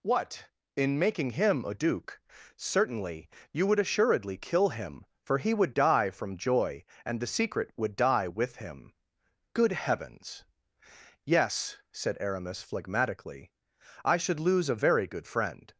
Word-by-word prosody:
"What! - - -1 0.3
in 140 0 +1
making 165 - 0
him 195 - +3
a 100 - -5
duke?" - - -2 0.4
"Certainly; 90 -9 -1 0.2
you 180 +6 +1
would 210 +1 +4
assuredly 185 - +2
kill 175 - +2
him, 95 - -9 0.2
for 135 - +3
he 220 +9 0
would 195 - +2
die - - +5
from 95 -2 -9
joy, 125 - 0 0.2
and 120 -1 -3
the 120 - -3
secret 225 -1 -1
would 110 -3 -3
die 125 -4 +3
with 120 +7 -3
him." 70 -4 -13 0.6
"Good 230 -1 +3
heavens!" - - -4 0.8
"Yes," - - +2
said - - -3
Aramis, 95 -2 -5
phlegmatically; 70 -1 -4 0.5
"I 175 - +5
should 170 -2 -1
lose 180 -2 +2
a - - +2
very 110 - +3
good - - -10
friend." - - -4
125 Hz, 145 wpm, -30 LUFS, -, 0.8 s, die